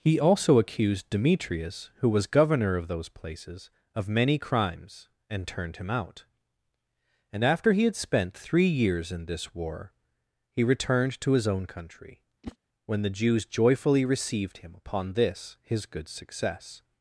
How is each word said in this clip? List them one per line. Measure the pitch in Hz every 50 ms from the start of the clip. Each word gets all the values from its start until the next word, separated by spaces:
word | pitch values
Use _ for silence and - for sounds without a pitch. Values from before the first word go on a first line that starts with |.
| _
He | 160 160 -
also | 143 170 202 - - - 143
accused | 117 107 - - - 110 101 101 95 - _
Demetrius, | - 101 113 156 190 - - - 87 80 80 87 - - - - _
who | _ - 120
was | 107 104 101
governor | - - 143 156 156 156 131 107 98 92 90
of | 85 85
those | 87 82 80 -
places, | _ - - 85 78 - - 87 87 92 - _ _ _ _ _ _
of | 113 95 101
many | 107 113 120 135 151 143
crimes, | - - 139 117 104 90 82 85 82 - - - - _ _ _ _ _
and | 110 98 87
turned | - - - 87 85 80
him | - 92 92
out; | 117 123 92 - - - _ _ _ _ _ _ _ _ _ _ _ _ _ _ _ _ _ _ _ _ _ _ -
and | 104 117
after | 131 160 - - 226 196
he | 196 226
had | 233 202
spent | - - _ - 113 92 92
three | - - - - - 170 185 185
years | 160 131 117 98 87 85 82 85
in | 92 85 85
this | 80 85 80 - - _
war, | 85 82 80 78 - - - _ _ _ _ _ _ _ _ _ _ _ _
he | _ 127 117
returned | 117 131 - - - 127 123 127 135 127 -
to | - 139 135
his | 131 107
own | 107 98 95 92
country, | - - 90 85 85 - - - - - _ _ _ _ _ _ - - _ _ _ _ _ _
when | - 107 104
the | 104 101
Jews | 95 98 110 120 117 113 -
joyfully | _ - - 113 123 135 - - 151 139 135 131
received | 127 135 - - - 120 107 98 92 _ - -
him | 85 85
upon | - _ - - 98 92 95
this | 95 113 120 90 - - - - - _
his | _ _ 117 107 -
good | _ - 78 - -
success. | - - - - - - - 101 90 - - - - - _ _ _ _